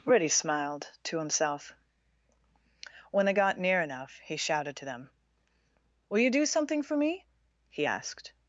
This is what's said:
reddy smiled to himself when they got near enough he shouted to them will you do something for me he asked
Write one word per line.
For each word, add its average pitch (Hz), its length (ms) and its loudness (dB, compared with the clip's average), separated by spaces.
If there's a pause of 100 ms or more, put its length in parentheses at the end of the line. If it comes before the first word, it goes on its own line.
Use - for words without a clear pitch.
reddy 180 260 6
smiled 147 640 -2 (120)
to 165 160 -4
himself 151 560 -2 (1400)
when 196 160 2
they 196 60 2
got 196 260 2
near 185 220 2
enough 135 420 -8
he 160 120 -8
shouted 147 420 -2
to - 80 -14
them 131 260 -12 (960)
will 208 120 2
you 247 100 4
do 285 160 4
something 302 340 0
for 294 160 -2
me 311 300 0 (420)
he 147 160 -4
asked - 480 -6 (160)